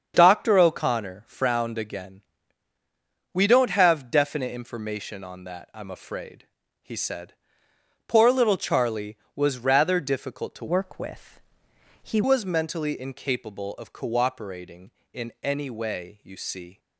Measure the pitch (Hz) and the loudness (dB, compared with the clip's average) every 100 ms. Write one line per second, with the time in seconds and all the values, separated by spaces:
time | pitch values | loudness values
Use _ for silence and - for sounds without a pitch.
0 | _ - 175 208 - 196 170 160 147 117 | _ 6 8 6 4 6 6 4 -2 -2
1 | 98 92 _ - 127 120 117 113 107 101 | -4 -12 _ -4 -2 0 -2 -4 -6 -8
2 | 95 95 _ _ _ _ _ _ _ _ | -12 -20 _ _ _ _ _ _ _ _
3 | _ _ _ 180 196 254 247 185 180 156 | _ _ _ 0 4 6 4 4 4 4
4 | 127 147 143 147 127 120 120 117 107 107 | 2 2 2 -2 -4 -6 -8 -8 -6 -6
5 | - 101 92 92 92 90 - 110 98 92 | -8 -12 -12 -12 -12 -12 -14 -14 -12 -12
6 | - 98 85 - _ _ _ _ _ 113 | -8 -10 -10 -16 _ _ _ _ _ -8
7 | - 87 92 _ _ _ _ _ _ _ | -8 -8 -12 _ _ _ _ _ _ _
8 | - 220 233 262 226 190 - 147 120 110 | 2 4 6 4 2 0 0 0 0 -2
9 | 104 - _ - 143 127 123 139 160 180 | -8 -14 _ -2 -2 0 2 4 4 0
10 | 139 135 131 - 113 - 117 180 196 - | 0 -4 -4 -8 -10 -8 -2 -2 -4 -10
11 | - - - - _ _ _ _ _ _ | -10 -10 -20 -20 _ _ _ _ _ _
12 | - 220 247 262 196 170 160 170 151 147 | -4 0 2 2 2 -2 -2 -4 -4 -4
13 | 131 127 - 127 110 104 98 - 113 - | -8 -8 -4 -4 -6 -8 -8 -8 -14 -8
14 | 123 120 127 - 101 90 90 87 92 _ | -2 0 0 -2 -10 -10 -12 -18 -20 _
15 | _ - 117 _ 135 143 139 110 110 95 | _ -12 -12 _ -6 -4 -6 -6 -6 -6
16 | 90 104 98 95 - 95 87 98 _ | -10 -18 -18 -14 -12 -12 -14 _ _